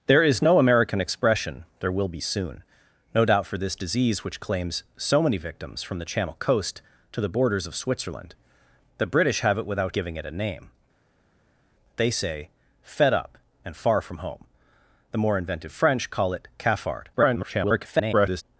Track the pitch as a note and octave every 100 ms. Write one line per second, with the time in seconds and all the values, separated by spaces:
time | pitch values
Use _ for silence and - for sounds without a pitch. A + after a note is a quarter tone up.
0 | - C#3 D#3+ B2 D#3 F3 B2+ A#2+ A2+ G2+
1 | F2+ - A#2 G#2+ F2+ C2 - _ F#2 F#2
2 | G2 E2 - G#2 F2 A1+ - _ _ _
3 | _ A2+ A2+ G2+ - F#2+ F#2+ - F2+ A#2
4 | B2 G2+ G2 - - F#2+ F2 - - -
5 | - D3 D#3+ G2 E2 - D2+ G#1+ - F#2
6 | E2 - F2 - - A#2+ - - _ _
7 | _ - G2+ A2 B2+ G2+ E2+ - - B2+
8 | - B1+ B1 - _ _ _ _ _ -
9 | G2 C#3 E3 A2+ A2+ G2+ - G2 F#2 G2+
10 | F2 D#2+ D2+ D#2+ G#2+ D2+ - _ _ _
11 | _ _ _ _ _ _ _ _ _ -
12 | A2+ - F2+ D#2 D2+ _ _ _ - -
13 | C#3+ G#2 - - _ _ - D#2+ A#2+ G#2
14 | - E2+ F2 - - _ _ _ _ _
15 | _ A2 G#2+ G2+ F2+ E2+ E2+ - D#3+ B2+
16 | - - F#2+ F2+ - - A#2 G#2 - A1+
17 | - - C3+ A#2 F#2 G#2+ G2+ A2 - -
18 | A2 G#2+ G2 F2+ -